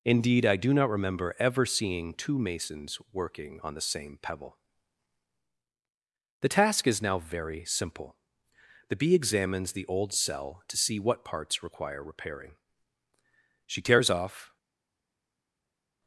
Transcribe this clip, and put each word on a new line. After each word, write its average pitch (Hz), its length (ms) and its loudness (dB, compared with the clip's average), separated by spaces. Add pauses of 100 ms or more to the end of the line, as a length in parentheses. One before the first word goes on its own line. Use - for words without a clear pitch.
Indeed 120 420 6
I 101 100 6
do 113 180 2
not 139 160 4
remember 92 480 -2
ever 123 280 2
seeing 87 480 -2
two 143 260 -4
Masons 82 580 -4 (140)
working 80 500 -8
on 76 140 -8
the 78 60 -8
same 73 400 -8
pebble. 71 360 -10 (1800)
The 143 80 2
task 208 380 4
is 104 140 2
now 98 160 0
very 82 480 -6
simple. - 500 -6 (720)
The 107 60 -2
Bee 160 200 4
examines 95 580 0
the 95 140 -8
old 95 260 -2
cell 71 540 -4
to - 100 -6
see 110 220 0
what 104 260 0
parts - 380 -6
require 71 420 -8
repairing. 76 500 -12 (1120)
She - 160 -8
tears 120 280 6
off 92 420 -2 (1600)